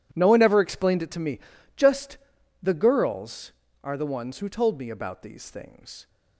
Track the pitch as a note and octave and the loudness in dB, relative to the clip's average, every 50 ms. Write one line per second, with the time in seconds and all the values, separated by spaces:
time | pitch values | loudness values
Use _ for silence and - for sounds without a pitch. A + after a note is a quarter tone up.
0 | _ _ - D#3+ F3+ G3 A3+ A#3 A3+ G#3+ G3+ G#3 F#3 - - - F#3+ F#3 F#3 F3+ | _ _ -2 2 4 6 6 6 6 6 6 4 2 2 -4 -2 0 0 0 0
1 | E3 D3+ - E3+ D#3+ D3+ B2+ - - - - _ _ _ _ - C#4 C#4 C4+ C#4 | -4 -6 -8 -6 -6 -6 -6 -8 -12 -20 -20 _ _ _ _ 4 4 4 4 4
2 | - - - - _ _ _ _ _ _ _ _ - F#3 F3+ D3 F3+ A#3 C#4 C4 | -10 -16 -20 -20 _ _ _ _ _ _ _ _ -4 -4 -2 2 2 2 4 4
3 | F3+ B2 G2+ F#2+ G2+ A2+ - - - - _ _ _ _ _ _ - C#3 C#3+ C#3 | 0 0 -2 -6 -10 -12 -14 -18 -18 -20 _ _ _ _ _ _ -10 -8 -6 -6
4 | D3+ D3 C3+ B2 A#2 B2+ C3 - G3+ G3 - A3 A#3+ A3+ F#3 C3 B2+ A#2 A2 G2 | -4 -6 -6 -6 -8 -10 -10 -8 -10 -8 -4 -2 -2 -2 -2 -4 -10 -10 -10 -8
5 | A2 F#2 F#2+ _ - G#2+ A2 - - - - G2+ - - - - - - - - | -8 -10 -10 _ -16 -18 -16 -18 -20 -16 -16 -16 -16 -16 -20 -20 -20 -20 -20 -20
6 | - _ _ _ _ _ _ | -20 _ _ _ _ _ _